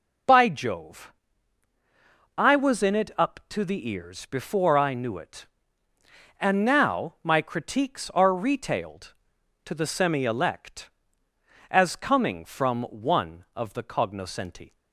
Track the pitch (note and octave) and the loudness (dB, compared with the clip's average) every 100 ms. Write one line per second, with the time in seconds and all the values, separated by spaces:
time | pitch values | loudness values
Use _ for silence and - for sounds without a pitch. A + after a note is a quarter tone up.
0 | _ _ - B3+ A#3+ C#3 A#2+ E2+ D#2+ - | _ _ 6 8 6 0 -4 -6 -10 -20
1 | - _ _ _ _ _ _ _ _ _ | -20 _ _ _ _ _ _ _ _ _
2 | _ _ _ - A3+ C#4+ C4+ A#3+ G3 G#3 | _ _ _ 0 4 4 4 2 2 2
3 | - - E3 - _ G#3 F#3 G3 A#2 F#2+ | -2 0 0 -2 _ -6 -4 -4 -4 -6
4 | E2+ F#2 - C3 - G3+ F3+ C#3+ C#3+ B2 | -8 -16 -8 -8 -4 0 4 4 2 -2
5 | B2 F2+ D2+ - - _ _ _ _ _ | -6 -8 -12 -20 -20 _ _ _ _ _
6 | _ - - _ G3 G3 A3 D4 F3 F2 | _ -20 -20 _ 0 2 2 4 2 0
7 | D3 _ E3 D#3+ - F3 - C4 C4+ - | -6 _ 2 2 2 -8 -4 -4 -4 -6
8 | - F3 F#3+ F#3 A#3 C#4 - A2 E2 E2 | -4 4 4 4 -2 -4 -4 -4 -6 -16
9 | - _ _ _ _ _ - D#3 D#3 - | -20 _ _ _ _ _ -12 -6 -4 0
10 | F3+ D3+ B2+ A2+ E3 F#2 - - - _ | 0 2 -2 0 -2 -4 -16 -20 -20 _
11 | _ _ _ _ _ - - F#3 F#3 - | _ _ _ _ _ -20 0 2 2 -4
12 | - C4+ F#3 E2+ - - C3 A#2+ A#2+ A2 | 0 0 0 -4 -12 -2 -2 -2 -6 -6
13 | A#2 E3+ E2+ E2+ - - A2 B2 - - | -2 0 -2 -12 -16 -10 -8 -8 -6 -2
14 | A2 G2+ F#2 - F2+ - - _ _ | -2 -4 -8 -8 -10 -12 -20 _ _